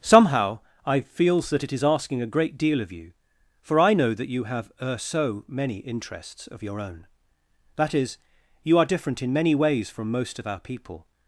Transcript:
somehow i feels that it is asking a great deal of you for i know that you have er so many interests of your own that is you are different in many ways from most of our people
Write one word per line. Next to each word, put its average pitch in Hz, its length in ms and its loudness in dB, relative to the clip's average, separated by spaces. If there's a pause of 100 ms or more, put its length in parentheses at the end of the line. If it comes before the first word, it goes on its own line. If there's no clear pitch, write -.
somehow 135 580 6 (260)
i 139 140 0
feels 170 520 0
that 143 120 0
it 139 100 -6
is 131 120 -4
asking 143 380 0
a 117 60 -4
great 151 300 -2
deal 151 240 0
of 92 100 -8
you 85 220 -16 (480)
for 156 180 2
i 196 140 6
know 131 220 4
that 117 140 -6
you 123 160 -4
have 117 260 -8 (100)
er 131 160 -6
so 123 500 -4
many 127 320 -6
interests - 680 -12
of - 160 -14
your 101 160 -8
own 87 260 -12 (760)
that 151 160 0
is 135 220 0 (480)
you 160 120 6
are 165 80 6
different 147 380 -4
in 123 80 -2
many 156 240 2
ways 143 340 0
from 110 220 -6
most 123 260 -4
of - 80 -12
our 101 140 -6
people 90 480 -14 (220)